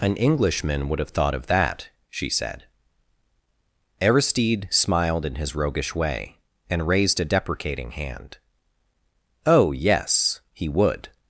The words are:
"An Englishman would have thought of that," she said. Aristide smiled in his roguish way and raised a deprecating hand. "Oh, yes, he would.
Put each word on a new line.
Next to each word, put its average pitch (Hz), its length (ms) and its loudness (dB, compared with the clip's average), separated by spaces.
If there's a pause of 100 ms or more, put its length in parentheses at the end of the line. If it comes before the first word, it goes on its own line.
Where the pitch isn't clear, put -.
"An 101 160 0
Englishman 85 720 0
would 76 100 -2
have 76 120 -4
thought 71 240 0
of 65 140 -8
that," 90 420 0 (200)
she - 200 -8
said. - 340 -6 (1400)
Aristide 113 720 2
smiled 85 540 2
in 64 100 -4
his 71 180 -4
roguish 73 400 -2
way 71 440 -4 (320)
and 82 180 0
raised 95 320 2
a 82 60 0
deprecating 71 680 -4
hand. - 460 -12 (1080)
"Oh, 131 260 6
yes, - 680 0 (100)
he 82 160 -6
would. 80 400 0 (220)